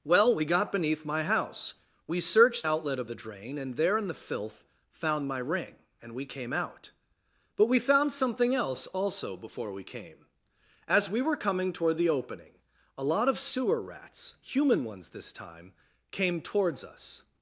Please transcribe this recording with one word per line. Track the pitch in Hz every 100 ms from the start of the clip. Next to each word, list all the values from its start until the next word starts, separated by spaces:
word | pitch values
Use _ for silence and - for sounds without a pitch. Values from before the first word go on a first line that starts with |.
Well, | 139 180 226
we | 185
got | 156 175 202
beneath | 196 156 151
my | 147 156
house. | 156 208 110 - - - _ _ -
We | 175
searched | - 214 233 -
outlet | 160 156 147 131
of | 120
the | 117
drain, | 110 101 113 147
and | 135
there | 123 170 214
in | 202
the |
filth | 147 - 127 107 - _ _ _
found | _ 160 151 139
my | 131
ring, | 127 180 113 - _ _
and | 117
we | 117
came | 139 143 120
out. | 151 165 - - _ _ _ _ _ _ -
"But | 226
we | 247
found | - 277 294
something | - 254 220 240
else | 262 151 165 -
also | 185 196 - 113
before | 92 110 - 110
we | 98
came! | 95 120 87 78 _ _ _ _ _ _ -
As | 190 160
we | 220
were | 262
coming | 202 208 185 185
toward | 175 165 160
the | 170
opening | 143 - 95 78 _ _ _ _ -
a |
lot | 135 180 254
of | 214
sewer | - 262 240 143
rats, | 92 82 - - - -
human | - 262 294 196
ones | 117 95 87
this | 107 -
time, | - 92 82 90 _ _ _ _
came | - 185 175
towards | - 208 185 135
us. | - - - - _ _